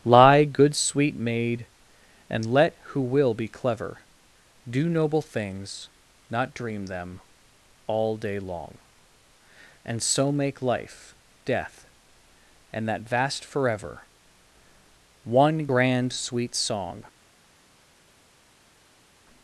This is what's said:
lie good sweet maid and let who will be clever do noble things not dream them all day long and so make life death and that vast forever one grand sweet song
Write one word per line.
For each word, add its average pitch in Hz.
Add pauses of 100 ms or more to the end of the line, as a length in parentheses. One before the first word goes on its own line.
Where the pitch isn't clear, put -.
lie 131
good 147
sweet -
maid 117 (640)
and 113
let 135 (180)
who 143
will 127
be 110
clever - (680)
do 135
noble 156
things 98 (420)
not 127
dream 107
them 92 (640)
all 110
day 107
long 90 (1040)
and 117
so 139
make 139
life - (320)
death - (840)
and 110
that 107
vast 123
forever 107 (1160)
one 147
grand 127
sweet 120
song 101 (2500)